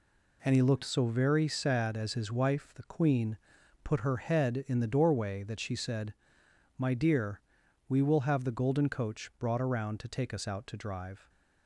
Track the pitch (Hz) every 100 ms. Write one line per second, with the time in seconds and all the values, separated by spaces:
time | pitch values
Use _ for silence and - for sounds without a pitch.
0 | _ _ _ _ 135 131 131 131 - -
1 | 120 117 135 156 156 - 147 123 113 110
2 | 110 123 104 117 131 143 - - - -
3 | 165 127 110 110 _ _ _ _ - 147
4 | 135 127 - 165 131 123 135 123 117 139
5 | 165 135 104 98 101 110 - 123 - 110
6 | 107 - _ _ _ _ _ - 131 123
7 | 160 143 104 98 _ _ _ _ _ 131
8 | 139 156 131 139 127 117 127 135 143 -
9 | 110 110 - _ 117 120 127 120 107 107
10 | 117 - 123 104 - 98 - 107 107 92
11 | 92 98 _ _ _ _